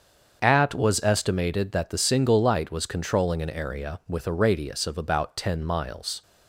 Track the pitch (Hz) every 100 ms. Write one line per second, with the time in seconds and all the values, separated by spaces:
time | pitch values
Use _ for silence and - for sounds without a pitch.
0 | _ _ _ _ 113 143 143 - 110 95
1 | 104 104 - 92 87 90 98 90 82 101
2 | - 131 127 110 120 98 80 82 - 90
3 | 82 101 90 82 78 80 73 71 71 78
4 | - 85 - 82 110 85 71 - - 78
5 | 78 78 73 - 104 82 80 85 65 -
6 | - - _ _